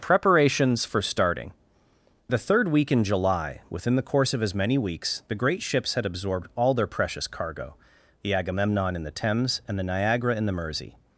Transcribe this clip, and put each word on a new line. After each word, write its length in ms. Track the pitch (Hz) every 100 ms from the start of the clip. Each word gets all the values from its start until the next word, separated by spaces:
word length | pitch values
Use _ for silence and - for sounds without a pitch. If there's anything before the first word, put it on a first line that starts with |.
Preparations 800 | - 185 202 175 143 - 131 120
for 160 | - 110
Starting. 540 | - - 90 73 58 - _ _ _ _ _ _ -
The 120 | 123
third 300 | - 208 202
week 220 | 151 143
in 140 | 127
July 560 | 98 98 95 90 76 64 -
(within 280 | 90 120 127
the 120 | -
course 240 | 139 135
of 100 | 127
as 120 | 107
many 240 | 98 101 139
weeks) 440 | 101 82 - - _
the 60 |
great 260 | 101 123 185
ships 300 | - 135 -
had 140 | - 101
absorbed 420 | 90 98 92 90 -
all 160 | 123
their 140 | 127 101
precious 420 | - 90 - -
cargo 480 | - 85 73 64 - _ _ _ _
the 100 | 101
Agamemnon 640 | 95 90 95 101 104 92 90
in 60 |
the 80 | 76
Thames 500 | - 113 110 127 - -
and 100 | 98
the 60 |
Niagara 520 | 92 92 104 120 120 110
in 100 | 107
the 60 |
Mersey. 440 | 90 82 76 58 - _